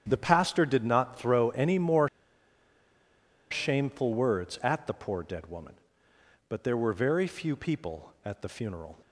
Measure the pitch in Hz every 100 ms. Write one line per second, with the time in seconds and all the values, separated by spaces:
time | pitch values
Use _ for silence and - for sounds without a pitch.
0 | - 127 - 170 185 - 151 131 113 120
1 | 123 - 120 120 117 127 151 190 170 160
2 | 147 _ _ _ _ _ _ _ _ _
3 | _ _ _ _ _ - - 139 139 -
4 | 127 113 127 98 90 - 127 156 - -
5 | - 92 82 87 82 85 73 - _ _
6 | _ _ _ _ _ 110 127 120 117 95
7 | 127 165 185 - 160 139 - 147 87 80
8 | - _ 104 101 98 - 110 87 78 80
9 | _